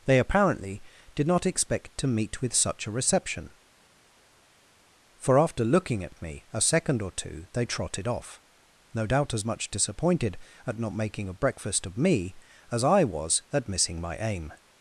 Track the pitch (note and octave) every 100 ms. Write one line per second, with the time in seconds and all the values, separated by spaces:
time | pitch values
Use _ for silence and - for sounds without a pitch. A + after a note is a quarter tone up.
0 | - C3 A#2+ G3 F#3+ - G2 G2+ - -
1 | - - D3 F3+ F#3 - - A2+ - -
2 | C#3 A2 A2 - B2 - - - - A2
3 | - F#3+ - - D#2+ - _ _ _ _
4 | _ _ _ _ _ _ _ _ _ _
5 | _ _ - C3+ D#3+ - A2+ F3 - A2
6 | F2 - E2 C#2 - - - E3 - B2
7 | F#2+ - - D#2+ F2 B2 A#2+ - F2 -
8 | F#2+ G#2 - - _ _ _ _ _ A#2
9 | G#2+ C3 C#3+ A2+ G#2+ G#2+ - G#2 - -
10 | E3 F3 A2+ F2 - - - A2 A2 G2
11 | A2 - G2 F#2 C3+ - G#2+ - F#2+ G2
12 | F3+ C3+ F2+ - - - - A#2+ C3 G3
13 | C3+ D#2 D#2+ - - C#3+ A#2 F#2 - E2+
14 | E2+ - A2 F#2+ D#2+ - _ _